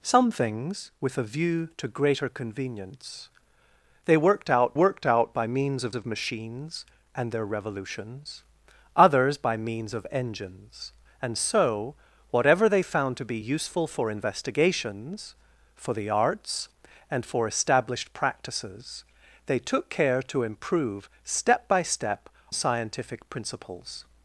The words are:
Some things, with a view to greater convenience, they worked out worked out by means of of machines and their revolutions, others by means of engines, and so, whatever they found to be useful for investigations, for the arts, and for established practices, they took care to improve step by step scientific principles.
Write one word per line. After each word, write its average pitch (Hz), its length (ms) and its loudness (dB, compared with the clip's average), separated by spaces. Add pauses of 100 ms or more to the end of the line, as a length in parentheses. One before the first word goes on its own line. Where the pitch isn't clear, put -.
Some 247 280 6
things, 120 580 -4 (100)
with 135 200 -2
a 131 40 -2
view 165 440 -2 (100)
to 139 100 -8
greater 139 400 0
convenience, 113 1000 -10 (800)
they 160 100 8
worked 175 320 4
out 123 260 4
worked 180 340 2
out 117 280 4
by 113 140 -2
means 135 380 -2
of 107 120 -4
of 110 100 -6
machines 117 800 -8 (300)
and 123 160 -4
their 113 140 -4
revolutions, 104 1000 -8 (520)
others 143 440 8
by 113 180 0
means 113 380 -4
of 110 160 -8
engines, 104 840 -8 (300)
and 117 160 -4
so, 127 560 2 (340)
whatever 156 400 6
they 196 140 4
found 135 340 0
to 135 80 -8
be 113 140 -4
useful 147 500 -2
for 117 240 -2
investigations, 113 1200 -2 (420)
for - 160 -6
the 104 160 -4
arts, 110 580 0 (420)
and 127 160 -2
for 117 220 0
established 127 680 0
practices, - 920 -6 (400)
they 135 140 0
took - 300 -2
care 131 320 2
to 131 220 -2
improve 110 640 -2 (160)
step - 460 0
by 185 120 4
step - 460 -4 (240)
scientific 117 800 -4
principles. - 760 -12 (180)